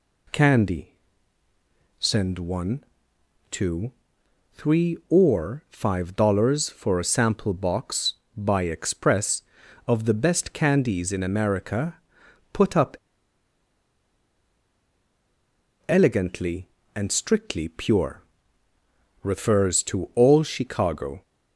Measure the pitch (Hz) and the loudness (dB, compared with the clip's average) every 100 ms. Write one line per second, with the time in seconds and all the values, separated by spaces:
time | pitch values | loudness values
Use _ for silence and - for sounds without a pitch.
0 | _ _ _ - 147 127 98 85 - _ | _ _ _ 2 4 4 2 -4 -8 _
1 | _ _ _ _ _ _ _ _ _ _ | _ _ _ _ _ _ _ _ _ _
2 | - 110 92 92 87 90 87 135 _ _ | -2 0 -2 -4 -4 -4 -4 -6 _ _
3 | _ _ _ _ _ - 92 85 117 _ | _ _ _ _ _ -4 -4 -2 -6 _
4 | _ _ _ _ _ - 147 160 170 165 | _ _ _ _ _ -6 0 2 0 -4
5 | _ 175 175 98 82 139 _ - 107 92 | _ 4 4 2 -2 -10 _ -6 -2 -2
6 | 87 95 107 101 120 147 - - - 90 | -4 2 2 4 2 0 -4 -6 -2 -2
7 | 87 - 117 104 107 92 92 90 - - | 0 0 0 0 -4 -4 -2 -4 -6 -6
8 | - - _ 107 101 98 87 80 - - | -6 -8 _ -6 0 0 0 -6 -8 -2
9 | 156 101 - - _ _ - - - 117 | 0 0 -2 -6 _ _ -20 -12 -2 0
10 | 113 110 156 175 - - 151 143 123 92 | 0 0 0 -2 -6 -2 2 2 0 -2
11 | 90 98 92 104 107 95 - 104 170 - | -4 -4 -2 0 0 -2 -4 -4 -4 -8
12 | _ _ - _ _ - 196 170 131 - | _ _ -20 _ _ -2 0 2 -2 -4
13 | _ _ _ _ _ _ _ _ _ _ | _ _ _ _ _ _ _ _ _ _
14 | _ _ _ _ _ _ _ _ _ _ | _ _ _ _ _ _ _ _ _ _
15 | _ _ _ _ _ _ _ _ - 175 | _ _ _ _ _ _ _ _ 0 4
16 | 160 104 90 - 90 87 - _ _ - | 4 2 -2 -4 -6 -6 -12 _ _ -8
17 | 101 - - 214 _ 90 78 - - 104 | -4 -4 0 -2 _ -8 -8 -6 0 0
18 | 71 - _ _ _ _ _ _ _ _ | 0 -8 _ _ _ _ _ _ _ _
19 | _ _ 95 95 - 104 95 87 - 98 | _ _ -6 -4 2 2 2 0 -4 -6
20 | - - 127 151 156 - 123 - 92 76 | -4 4 6 6 2 -6 -6 -2 -2 -2
21 | 71 69 _ _ _ | -8 -10 _ _ _